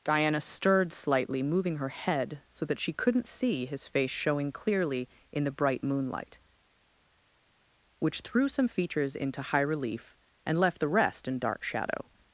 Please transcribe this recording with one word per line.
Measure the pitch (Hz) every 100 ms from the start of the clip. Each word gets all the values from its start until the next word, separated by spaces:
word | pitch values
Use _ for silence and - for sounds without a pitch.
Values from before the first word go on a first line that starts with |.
Diana | - 151 151 151
stirred | - - 190 190 175
slightly, | - - 135 - 135
moving | 139 175 180 151
her | 135
head | - - 147 123 143 _
so | -
that | 156 -
she | -
couldn't | - - 240 -
see | - 254 143
his | 127 139 -
face | 143 131
showing | - 156 147 143
clearly | - - 196 165 127 123 - _
in | 147
the | 143
bright | 139 139 131
moonlight, | 139 139 131 - - - _ _ _ _ _ _ _ _ _ _ _ _ _ _ _ _
which | 156 -
threw | - 233 269
some | - 247
features | - 180 156 139
into | 135 135 139
high | 131 143
relief | 143 156 120 113 - _ _ _
and | - 160
left | 185 -
the | 147
rest | 196 165 - -
in | 127
dark | 120 -
shadow. | - 113 - - - _ _